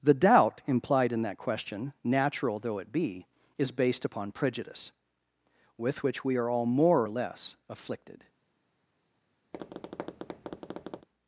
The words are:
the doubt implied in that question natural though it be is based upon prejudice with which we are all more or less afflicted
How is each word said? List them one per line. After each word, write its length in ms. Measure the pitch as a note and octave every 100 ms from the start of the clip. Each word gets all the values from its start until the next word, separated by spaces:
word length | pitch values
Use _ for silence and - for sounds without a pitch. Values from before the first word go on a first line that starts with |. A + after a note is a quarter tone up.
the 100 | C3+
doubt 480 | C3+ F#3 A#3 G#2+ -
implied 460 | - B2 - C3+ B2
in 100 | A#2
that 160 | A2 F#2+
question 560 | - A2 - G2+ C3+ -
natural 560 | A#2+ C3+ C#3 - B2+ G#2+
though 200 | A#2 G2+
it 120 | F2+
be 360 | D3 C#3+ F2+ - _ _ -
is 100 | C3
based 340 | B2 B2+ -
upon 280 | - A2 G2+
prejudice 600 | - C3+ A#2+ - - - _ _ _ _ _ _ _ _ -
with 240 | A#2+ C#3+
which 240 | C3+ -
we 120 | C3+ B2+
are 120 | A#2+
all 160 | A#2+
more 380 | A#2+ B2+ E3 D#3+
or 80 | A2
less 480 | A2+ G2+ - - - _
afflicted 560 | A2 - A2+ - - _ _ _ _ _ _ _ _ _ _ _ _ _ - - - - - - - - - - - - - - - _ _